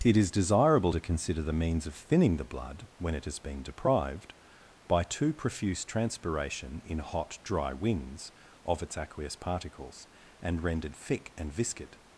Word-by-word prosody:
It 115 -3 +8
is 100 -5 +6
desirable 100 - +6
to 85 - 0
consider 80 -2 -1
the 80 +1 -2
means 80 0 +1
of 80 - -7
thinning 150 - +5
the - - -6
blood, - - -10
when 85 -2 -2
it 75 -4 -5
has - - -5
been 70 -1 -9
deprived, 70 +1 0 0.5
by 85 -1 +5
too 145 - +1
profuse 105 - -2
transpiration 80 - -3
in 80 -2 -4
hot, 75 - -5
dry - - -1
winds, 70 - -3 0.3
of - - 0
its - - -6
aqueous - - -6
particles, 90 0 -7 0.3
and 85 -1 -2
rendered 80 -4 -2
thick - - -4
and 75 -2 -6
viscid. 120 +8 -3
85 Hz, 165 wpm, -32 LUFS, 80-105 Hz, 0.5 s, It